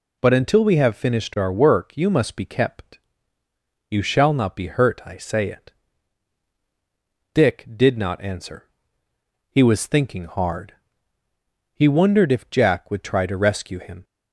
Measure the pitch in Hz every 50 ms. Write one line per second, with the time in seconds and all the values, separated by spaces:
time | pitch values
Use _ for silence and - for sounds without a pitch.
0 | _ _ _ _ - 123 127 127 127 - - 220 220 214 185 151 139 120 104 -
1 | - 127 120 113 - - - 104 95 95 92 101 139 156 120 90 - _ _ 135
2 | 165 202 190 139 107 - - - 98 _ - - 113 - _ - - _ - _
3 | _ _ _ _ _ _ _ _ _ _ _ _ _ _ _ _ _ _ 107 104
4 | 98 - - 135 139 156 151 135 107 90 _ - 92 85 - - 127 120 - -
5 | - - - - - - - 110 104 87 - - _ - _ _ _ _ _ _
6 | _ _ _ _ _ _ _ _ _ _ _ _ _ _ _ _ _ _ _ _
7 | _ _ _ _ _ _ _ 156 156 123 - - - 117 113 107 123 135 127 110
8 | 101 90 87 - - 98 92 87 - - - - _ _ _ _ _ _ _ _
9 | _ _ _ _ _ _ _ _ _ _ _ 135 131 117 110 101 - - - 147
10 | 139 - - 92 87 82 - 95 92 87 85 90 - - _ _ _ _ _ _
11 | _ _ _ _ _ _ _ _ _ _ _ _ _ _ _ _ 151 147 139 156
12 | 185 202 202 214 190 139 131 120 - _ - 127 117 98 90 - _ _ 104 98
13 | - - - 95 92 90 101 92 101 104 101 - - - 95 85 - - 92 92
14 | 92 _ _ _ _ _